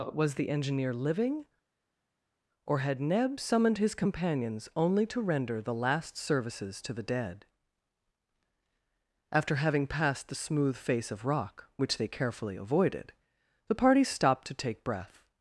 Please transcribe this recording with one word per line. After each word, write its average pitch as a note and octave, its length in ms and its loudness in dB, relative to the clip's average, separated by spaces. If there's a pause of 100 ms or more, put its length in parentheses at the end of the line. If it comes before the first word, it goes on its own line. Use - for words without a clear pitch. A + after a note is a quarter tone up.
(120)
was D3 220 0
the - 140 -2
engineer C#3 440 0
living, G#3 520 -2 (1200)
or C#3+ 140 0
had C3+ 200 -2
Neb A#3 400 0
summoned A3+ 380 2
his G#3 160 2
companions D3 800 -2
only F#3+ 320 4
to A#3+ 140 -4
render C3 400 0
the A#2+ 120 -4
last C3 440 -2
services A2+ 640 -4
to - 120 -8
the A2 80 -6
dead? G#2 440 -6 (1900)
After D3+ 240 2
having C#3+ 320 2
passed D3 400 0
the - 80 -8
smooth C#3+ 400 0
face A#2 340 -2
of G#2 140 -8
rock, C3 540 -4
which C3+ 200 0
they G#2+ 100 0
carefully A2 480 -4
avoided, A#2 580 0 (540)
the A3 80 0
party C4 280 6
stopped - 440 2
to C#3 60 -10
take A#2 300 -6
breath. G2+ 400 -8 (160)